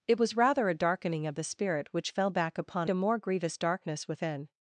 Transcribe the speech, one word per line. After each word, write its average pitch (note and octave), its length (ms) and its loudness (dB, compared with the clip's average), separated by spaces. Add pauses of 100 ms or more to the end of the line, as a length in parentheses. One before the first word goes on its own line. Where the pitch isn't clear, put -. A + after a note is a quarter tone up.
It A3+ 120 4
was A3 180 2
rather B3 300 4
a F3+ 60 2
darkening E3 540 0
of D3 80 -4
the D#3+ 80 -4
spirit E3 480 -4
which E3+ 200 -4
fell G3 180 0
back F3 280 -2
upon F3 320 -2
a G3 60 2
more G3+ 240 2
grievous F#3 400 -2
darkness E3+ 500 -2
within. D3+ 420 -6 (200)